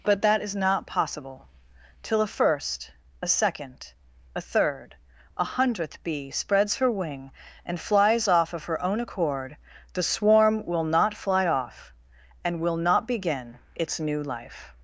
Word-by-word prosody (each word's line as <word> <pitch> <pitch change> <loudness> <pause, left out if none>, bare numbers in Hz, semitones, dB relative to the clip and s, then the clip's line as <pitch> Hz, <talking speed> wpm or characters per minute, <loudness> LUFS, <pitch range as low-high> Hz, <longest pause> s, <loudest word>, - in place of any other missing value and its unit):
But 205 0 +2
that 215 0 +4
is 205 -1 -5
not 195 0 +1
possible; 135 - -4 0.5
till 220 -1 +1
a - - +1
first, 155 -7 -1 0.3
a - - -4
second, 130 - 0 0.4
a - - -3
third, - - -1 0.4
a - - +1
hundredth 235 - -2
bee 145 -5 -5
spreads 205 +7 +1
her 260 -1 +3
wing 145 - -6 0.3
and 175 0 -4
flies 210 +4 +3
off 170 -2 +3
of 165 - -7
her 165 -1 -3
own 200 +6 0
accord, 150 - -3 0.3
the 180 - -2
swarm 215 +3 +4
will 170 -1 -1
not 165 +7 +3
fly 190 -2 +1
off 130 - -3 0.5
and 170 -1 -2
will 170 -1 0
not 175 +6 +3
begin 150 - -3 0.2
its 165 -1 -3
new 150 -1 -2
life. 120 - -10
175 Hz, 155 wpm, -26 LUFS, 150-210 Hz, 0.5 s, that